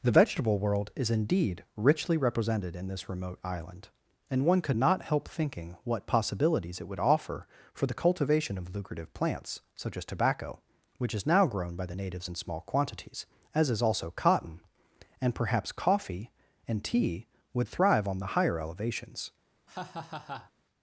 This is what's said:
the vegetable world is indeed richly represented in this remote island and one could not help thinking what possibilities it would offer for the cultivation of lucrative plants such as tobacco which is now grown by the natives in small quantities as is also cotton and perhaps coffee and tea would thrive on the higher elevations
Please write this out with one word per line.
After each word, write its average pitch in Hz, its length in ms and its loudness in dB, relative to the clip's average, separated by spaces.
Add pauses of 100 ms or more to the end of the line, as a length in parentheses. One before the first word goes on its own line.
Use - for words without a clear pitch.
the 123 160 8
vegetable 117 380 4
world 101 380 0
is 117 160 -2
indeed 110 520 2 (120)
richly 151 420 4
represented 110 580 0
in 92 120 -6
this 95 200 -6
remote 92 360 -6
island 90 460 -6 (420)
and 131 160 2
one 180 160 4
could 110 140 0
not 139 280 2
help 147 240 0
thinking 87 560 -6
what 117 240 -2
possibilities 110 720 0
it 85 80 -6
would 92 140 -6
offer 123 480 0 (240)
for - 120 -2
the - 140 -4
cultivation 151 580 2
of 90 160 -8
lucrative 90 400 -8
plants - 460 -4 (160)
such - 220 -8
as 90 80 -6
tobacco 101 560 -2 (380)
which 120 140 -2
is 104 140 -4
now 175 200 4
grown 90 280 -2
by 92 100 -4
the 92 120 -6
natives 92 340 -6
in 90 80 -8
small 82 280 -6
quantities - 640 -4 (280)
as 151 160 4
is 110 120 2
also 107 280 2
cotton 87 520 0 (580)
and 123 160 0
perhaps 107 340 0
coffee 123 640 -2 (340)
and 107 160 -2
tea 120 440 -2 (260)
would 123 160 0
thrive 143 400 2
on 95 100 -2
the 95 160 -6
higher 139 240 2
elevations 87 720 -6 (1500)